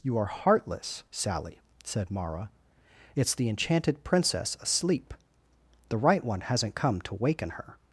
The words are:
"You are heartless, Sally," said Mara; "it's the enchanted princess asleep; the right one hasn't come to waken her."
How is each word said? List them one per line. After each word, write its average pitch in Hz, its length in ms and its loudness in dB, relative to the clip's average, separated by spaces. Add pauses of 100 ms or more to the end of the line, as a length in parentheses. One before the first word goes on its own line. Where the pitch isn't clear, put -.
"You 123 140 0
are 107 80 4
heartless, - 840 0
Sally," 82 480 -4 (240)
said 101 260 -4
Mara; 92 400 -4 (640)
"it's 135 200 0
the 120 140 0
enchanted 156 540 0
princess - 580 0
asleep; - 520 0 (760)
the 117 80 0
right 160 260 4
one 101 200 -2
hasn't 131 320 0
come - 280 0
to - 120 -8
waken 113 360 -2
her." - 280 -14 (140)